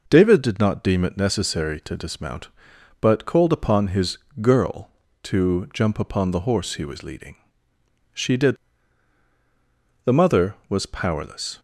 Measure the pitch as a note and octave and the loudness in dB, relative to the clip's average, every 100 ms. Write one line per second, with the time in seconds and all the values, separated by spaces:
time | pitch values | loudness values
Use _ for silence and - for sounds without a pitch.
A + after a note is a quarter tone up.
0 | _ D3+ G#3+ F#3+ B2+ G2 G2+ - G2+ F#2 | _ 6 8 6 4 0 0 0 0 0
1 | F2+ - G2 G#2 F#2+ E2+ D#2 D2+ - - | 0 -2 -2 -2 -4 -4 -4 -6 -10 -10
2 | F2 - C#2+ B1 - _ - - _ _ | -10 -10 -10 -10 -14 _ -20 -20 _ _
3 | A2 G#2+ - E3 E3+ E3 - G#2 G2+ F#2+ | 2 2 0 2 2 0 0 0 0 -2
4 | F2+ - _ - A2+ B2+ E2+ - - _ | -2 -6 _ -2 2 2 0 -6 -16 _
5 | _ _ - G2+ F2+ F2+ G#2 - A2 G#2 | _ _ -4 0 2 0 -4 -2 -2 -2
6 | - G#2 F#2 F2 G2+ A2 - - D2 - | -4 -2 -2 -2 -2 -4 -4 -10 -10 -10
7 | D2 C#2 - - _ _ _ _ _ _ | -14 -14 -18 -20 _ _ _ _ _ _
8 | _ - - B2+ C3+ - _ _ _ _ | _ -8 -2 2 0 -2 _ _ _ _
9 | _ _ _ _ _ _ _ _ _ _ | _ _ _ _ _ _ _ _ _ _
10 | - C#3 F3+ F#2+ F#2 - _ G2 - - | 0 2 4 2 0 -6 _ -6 -4 -6
11 | F#2 D2+ C2+ - - - | -4 -4 -8 -12 -12 -12